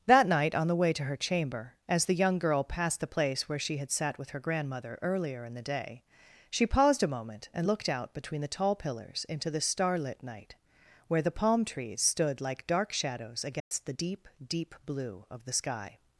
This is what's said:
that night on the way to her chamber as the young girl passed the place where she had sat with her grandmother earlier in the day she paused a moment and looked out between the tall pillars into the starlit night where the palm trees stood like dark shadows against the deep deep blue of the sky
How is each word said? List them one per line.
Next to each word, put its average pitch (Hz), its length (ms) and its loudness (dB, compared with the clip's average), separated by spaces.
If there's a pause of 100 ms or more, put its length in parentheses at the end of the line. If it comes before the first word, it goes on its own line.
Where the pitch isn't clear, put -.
that 247 200 10
night 156 280 4
on 160 120 2
the 175 80 2
way 170 180 4
to 151 100 -2
her 139 120 -4
chamber 127 600 -4 (120)
as 170 180 2
the 185 100 4
young 185 240 4
girl 151 240 2
passed - 380 -2
the 151 60 -4
place 139 400 -2
where 147 120 -4
she 151 180 -2
had 139 140 -6
sat 147 260 -2
with 139 140 -12
her 143 80 -8
grandmother 135 640 -6
earlier 156 420 -2
in 117 80 -10
the 120 80 -10
day 127 400 -6 (480)
she - 160 4
paused 269 380 6
a 190 40 4
moment 113 440 -8
and 170 160 0
looked 208 220 0
out 127 260 -4
between 151 260 -6
the 147 80 -2
tall 196 280 0
pillars 120 520 -6
into 156 220 -4
the 151 100 -2
starlit 180 600 0
night 113 320 -14 (540)
where 165 140 4
the 160 100 2
palm 220 320 4
trees 113 360 -6
stood 147 400 2
like 131 280 -6
dark 185 240 2
shadows 117 500 -4
against - 440 -6
the 139 60 -6
deep 170 380 -6 (180)
deep 165 300 -4 (100)
blue 123 440 -6
of 120 160 -12
the 127 80 -6
sky 110 440 -4 (220)